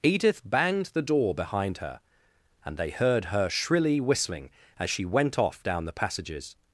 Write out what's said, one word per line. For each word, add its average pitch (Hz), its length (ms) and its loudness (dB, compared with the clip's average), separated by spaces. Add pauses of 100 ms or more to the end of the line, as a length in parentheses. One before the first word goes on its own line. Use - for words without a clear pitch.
Edith 196 400 4
banged 175 500 0
the 160 80 0
door 135 340 2
behind 95 420 -2
her, 65 220 -10 (640)
and 76 120 -8
they 82 120 -2
heard 120 360 2
her 95 240 2
shrilly 156 500 2
whistling 123 500 -2 (300)
as 90 100 -2
she - 160 -4
went 131 320 2
off - 260 -2
down 85 220 -2
the 80 60 -6
passages. 82 640 -6 (180)